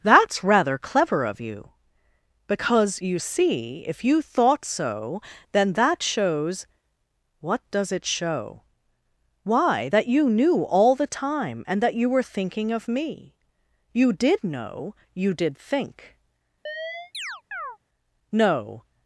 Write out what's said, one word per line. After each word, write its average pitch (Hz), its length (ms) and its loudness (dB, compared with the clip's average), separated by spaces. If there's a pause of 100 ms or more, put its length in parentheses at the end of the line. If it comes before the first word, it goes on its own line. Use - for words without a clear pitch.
"That's 302 400 6
rather 180 360 4
clever 262 460 0
of 104 140 -4
you. 110 300 -12 (800)
Because, 208 540 0
you 180 180 -2
see, 156 680 -2
if - 180 -8
you 294 180 2
thought 254 420 2
so 117 560 -6 (300)
then 196 220 2
that 247 300 2
shows" 175 640 -2 (720)
"What 185 220 -4 (100)
does 202 180 -2
it 185 140 -4
show?" 143 580 -4 (800)
"Why, 202 460 0
that 202 200 2
you 269 220 4
knew 233 360 4
all 220 320 4
the 285 120 0
time 247 580 -6
and 196 160 -2
that 233 140 0
you 240 140 0
were 254 140 2
thinking 214 500 -4
of 226 160 -6
me. 254 460 -6 (580)
You 247 180 4
did 269 320 2
know. 143 540 -8 (160)
You 190 200 0
did 151 240 -2
think" - 600 -6 (2250)
"No. 139 520 -2 (200)